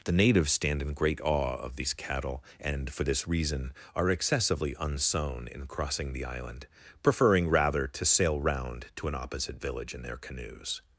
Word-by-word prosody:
The - - -2
natives 90 -4 +6
stand 75 -1 +2
in 75 +1 -4
great 75 +1 0
awe 70 -5 0
of 60 +1 -10
these - - -1
cattle; 65 +3 -5 0.2
and, 70 -2 -4
for - - -4
this - - 0
reason, 75 -6 -2 0.2
are 90 +2 +1
excessively 90 - +2
unsown 70 -4 -1
in 70 - -11
crossing 70 -1 -4
the 65 +1 -6
island, 60 -1 -9 0.3
preferring 90 -4 +5
rather 75 -4 +3
to 70 - -6
sail 75 -2 +6
round 65 -5 -3
to - - -5
an 70 - -3
opposite 65 -2 -6
village - - -6
in 60 - -11
their - - -9
canoes. 65 -1 -8
70 Hz, 175 wpm, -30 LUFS, 65-80 Hz, 0.3 s, natives